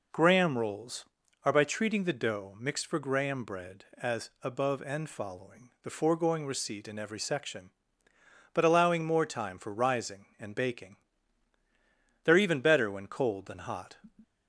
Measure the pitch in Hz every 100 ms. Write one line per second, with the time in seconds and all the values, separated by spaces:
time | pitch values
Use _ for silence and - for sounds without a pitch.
0 | _ - 165 185 175 123 110 101 123 -
1 | - _ _ _ 143 147 147 - 226 208
2 | 175 127 117 104 98 98 127 - - 165
3 | 135 135 139 135 107 95 90 95 - -
4 | 123 113 - _ 135 123 139 139 139 147
5 | 156 - 101 92 98 104 123 _ 123 -
6 | 156 165 165 160 143 131 - 104 110 107
7 | 104 107 - 143 - 104 92 _ _ _
8 | _ _ _ - _ - 165 170 175 170
9 | 160 160 156 123 104 95 110 101 127 123
10 | 107 98 101 _ 107 107 127 117 95 101
11 | _ _ _ _ _ _ _ _ _ _
12 | _ _ - 180 208 151 143 151 107 98
13 | 98 - 127 98 98 92 92 98 92 -
14 | - _ 226 _